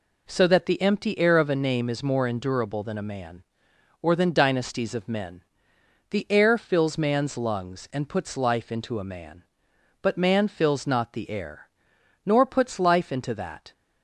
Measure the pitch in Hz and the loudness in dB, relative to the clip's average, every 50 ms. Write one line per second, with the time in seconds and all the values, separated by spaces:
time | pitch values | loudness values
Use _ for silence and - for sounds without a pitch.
0 | _ _ _ _ _ - - - 185 170 185 175 - - 180 - 185 196 208 196 | _ _ _ _ _ -10 2 2 4 6 4 2 4 0 -2 2 2 0 0 0
1 | - - 190 - 170 175 170 165 151 143 139 135 139 135 127 120 120 120 117 - | -2 -4 -2 2 2 4 4 4 4 2 0 0 0 0 0 0 0 -2 -4 -4
2 | 143 139 135 131 127 120 120 120 120 139 135 127 113 104 107 107 101 113 107 107 | -2 -2 0 0 0 0 -2 -4 -2 -2 -2 -2 -2 -2 -4 -6 -6 -6 -6 -6
3 | 101 104 101 98 87 82 87 87 _ _ _ _ _ _ _ _ _ _ _ _ | -6 -8 -8 -10 -12 -14 -16 -18 _ _ _ _ _ _ _ _ _ _ _ _
4 | - 165 170 160 180 180 147 165 143 135 135 127 123 - - 127 117 107 - 117 | 0 0 2 2 2 2 4 4 4 4 2 0 -4 -4 -6 -6 -6 -4 -6 -8
5 | - - 113 107 98 87 90 90 _ _ _ _ _ _ _ _ _ _ _ _ | -6 -6 -6 -6 -6 -8 -12 -18 _ _ _ _ _ _ _ _ _ _ _ _
6 | _ _ - 208 - _ 202 208 208 220 233 220 - - 190 170 160 156 - - | _ _ -4 -4 -2 _ 4 4 6 6 4 2 0 0 2 2 2 2 0 0
7 | 156 147 143 143 147 139 - 123 120 113 107 98 90 90 92 - - - - 143 | 0 0 2 0 0 -2 -4 -4 -2 -2 -2 -4 -6 -10 -14 -16 -16 -8 -6 -6
8 | 147 - - 190 - - - 135 131 120 120 117 - - 113 113 113 - 120 107 | -6 -2 -4 -4 -4 -4 -6 -2 0 2 0 0 -2 -4 -6 -6 -6 -6 -6 -6
9 | 95 95 92 87 82 76 78 87 _ _ _ _ _ _ _ _ _ _ _ _ | -6 -8 -10 -12 -12 -16 -18 -20 _ _ _ _ _ _ _ _ _ _ _ _
10 | - 196 - 175 180 180 190 202 208 202 - - 165 151 147 131 - 143 131 120 | -2 -2 0 2 2 2 4 2 2 0 0 0 2 2 2 0 0 0 0 0
11 | 117 _ - 117 95 - 104 101 85 76 76 - - _ _ _ _ _ _ _ | 0 _ -6 -8 -8 -6 -6 -8 -8 -8 -12 -16 -20 _ _ _ _ _ _ _
12 | _ _ _ _ _ 185 208 240 262 262 - 262 254 - - - 185 175 170 180 | _ _ _ _ _ 2 4 4 4 4 2 0 0 0 -2 0 2 4 4 4
13 | 175 - 139 131 - - 113 101 92 82 78 - _ - _ _ _ _ _ _ | 2 -2 -6 -6 -4 -6 -6 -6 -6 -10 -10 -14 _ -20 _ _ _ _ _ _